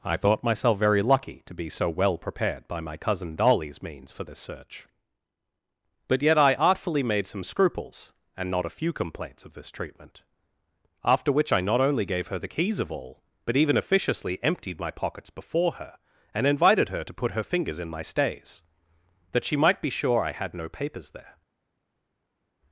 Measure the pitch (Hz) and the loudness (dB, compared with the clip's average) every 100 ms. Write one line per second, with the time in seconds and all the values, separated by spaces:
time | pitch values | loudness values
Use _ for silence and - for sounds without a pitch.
0 | 95 85 104 107 120 110 123 98 107 104 | -2 2 2 2 2 2 2 4 4 4
1 | 107 135 - 67 - 87 82 - 87 82 | 4 2 2 -14 -14 -8 -8 -2 -2 2
2 | 98 87 - - 107 69 - 82 80 78 | 2 2 -6 -2 -2 -2 -8 -8 -6 -4
3 | - 95 87 78 113 107 76 - 90 71 | -2 -2 -2 2 4 4 0 -8 -10 -10
4 | 65 - - 71 - - - - - _ | -16 -10 -10 -8 -10 -10 -14 -18 -18 _
5 | _ _ _ _ _ _ _ _ _ _ | _ _ _ _ _ _ _ _ _ _
6 | - 127 147 151 139 131 147 190 - 151 | -2 2 4 6 6 6 4 4 0 0
7 | 123 104 98 101 90 - 190 - 71 - | 2 0 0 -6 -4 2 2 2 -8 -10
8 | - _ _ - 92 92 85 - 165 - | -14 _ _ -6 -2 0 -2 -4 -4 -2
9 | 87 - 78 - - - - - 87 _ | -6 -4 -10 -10 -16 -14 -14 -8 -8 _
10 | 76 - _ _ _ _ _ _ _ _ | -20 -20 _ _ _ _ _ _ _ _
11 | 120 131 - 139 151 104 92 120 135 135 | 2 2 4 2 4 2 4 2 2 0
12 | 92 90 90 95 - - 190 190 85 76 | 0 -2 -2 -6 -4 -2 -2 -2 -4 -6
13 | 65 - _ _ - 127 151 120 - 170 | -10 -16 _ _ 0 2 4 2 2 0
14 | - 120 95 92 139 180 95 85 85 - | 2 -2 -4 -2 -2 -2 -6 -6 -6 -4
15 | 85 - - - - 165 175 - 73 - | -6 -6 -14 -16 -4 0 0 -2 -14 -16
16 | _ _ _ - 131 143 175 208 139 90 | _ _ _ 0 0 4 4 4 2 -2
17 | - - 120 110 104 180 117 78 85 80 | -6 -4 -2 -2 -2 -2 -2 -4 -6 -6
18 | 82 - 135 76 - - _ _ _ _ | -4 0 -2 -4 -14 -18 _ _ _ _
19 | _ _ _ 123 - 143 160 196 143 - | _ _ _ -2 0 2 2 2 -4 -2
20 | 131 120 80 - 95 87 80 - 147 - | 0 2 0 -4 -8 -6 -8 -6 -8 -8
21 | - - - _ _ _ _ _ _ _ | -12 -16 -20 _ _ _ _ _ _ _
22 | _ _ _ _ _ _ _ | _ _ _ _ _ _ _